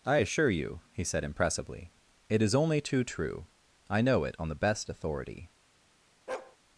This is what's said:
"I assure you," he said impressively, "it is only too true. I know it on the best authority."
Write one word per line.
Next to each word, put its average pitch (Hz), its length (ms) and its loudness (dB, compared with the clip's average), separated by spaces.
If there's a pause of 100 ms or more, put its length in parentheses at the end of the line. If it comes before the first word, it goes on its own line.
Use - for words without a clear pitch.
"I 139 120 4
assure 143 340 2
you," 80 300 -2 (140)
he 90 100 -4
said 78 220 -2
impressively, 76 680 -2 (380)
"it 107 120 4
is 107 140 4
only 151 240 4
too 131 240 0
true. - 440 -6 (420)
I 104 100 2
know 117 240 4
it 64 140 -4
on 82 100 -4
the 76 80 -4
best 104 320 0
authority." 73 640 -6 (1300)